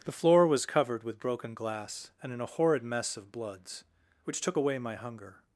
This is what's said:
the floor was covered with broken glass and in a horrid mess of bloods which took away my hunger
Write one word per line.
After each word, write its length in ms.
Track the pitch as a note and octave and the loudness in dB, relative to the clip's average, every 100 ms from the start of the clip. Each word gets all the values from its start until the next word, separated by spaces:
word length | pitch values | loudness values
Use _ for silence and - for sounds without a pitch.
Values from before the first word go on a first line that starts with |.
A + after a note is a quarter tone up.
the 80 | - | -8
floor 360 | - E3 F3 E3+ | 2 8 8 8
was 180 | C3+ | 4
covered 400 | - D#3 B2 A#2 | 2 2 2 -2
with 160 | A2+ G#2+ | -6 -6
broken 340 | B2+ B2 A#2 | -6 -4 -8
glass 580 | A2 A2 G#2+ G#2 - - _ | -8 -6 -6 -10 -14 -16 _
and 80 | C3+ | -12
in 80 | A#2+ | -8
a 60 | A#2+ | -8
horrid 380 | - E3 C#3+ | 2 2 2
mess 340 | A#2+ A#2+ A2+ - | -2 -4 -4 -10
of 160 | G2+ | -12
bloods 500 | A#2 A2 F#2+ F2+ - _ _ _ _ | -10 -10 -10 -16 -18 _ _ _ _
which 160 | - - | -10 -4
took 180 | - | -2
away 220 | E3+ C#3+ C3+ | 0 0 0
my 160 | A#2 | -6
hunger 440 | G#2 A#2+ A2+ G2 F#2+ _ | -8 -10 -12 -16 -20 _